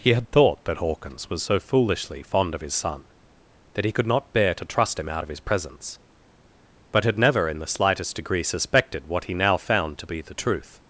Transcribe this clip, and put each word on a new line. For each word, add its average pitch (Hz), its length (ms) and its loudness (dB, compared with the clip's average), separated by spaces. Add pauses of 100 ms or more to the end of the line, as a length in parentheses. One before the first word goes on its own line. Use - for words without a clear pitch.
He 123 100 6
had 117 180 0
thought 127 340 6
that 80 120 -2
Hawkins 71 520 -6
was 85 140 -4
so 101 160 0
foolishly 90 640 -2
fond 92 320 0
of 78 60 -10
his 73 120 -8
son, 73 320 -6 (720)
that 101 100 -2
he 107 60 0
could 120 160 -2
not 120 260 -2
bear 98 220 4
to - 100 -8
trust - 340 -2
him 78 120 -6
out 80 160 -6
of 78 80 -10
his 76 100 -10
presence; - 580 -6 (960)
but 107 140 2
had 107 120 2
never 113 300 4
in 78 120 -4
the 78 60 -8
slightest 95 480 0
degree 87 280 -2
suspected 82 640 0
what 85 180 -4
he - 80 -8
now 92 240 2
found 85 420 -2
to - 80 -16
be 82 140 -8
the - 140 -16
truth. - 560 -6